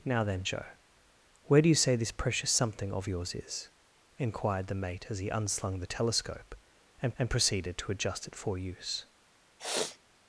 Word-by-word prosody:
"Now 125 -4 +2
then, 95 -3 -3
Joe, 95 - -2 0.8
where 145 +1 +8
do 165 - +5
you 160 - +8
say 130 -4 +6
this 115 -2 -2
precious 125 +4 0
something' 105 -6 +3
of 95 0 -4
yours 90 -2 -4
is?" - - -7 0.5
inquired 100 -3 -2
the 100 - -4
mate 90 +2 -6
as 105 - -4
he 100 +3 -4
unslung 100 -3 -1
the 90 - -8
telescope 115 -1 -1 0.5
and 125 - -1
and 130 -4 0
proceeded 95 -8 +3
to - - -4
adjust - - -2
it - - -14
for - - -4
use. 90 -1 -5
105 Hz, 170 wpm, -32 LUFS, 95-115 Hz, 0.8 s, where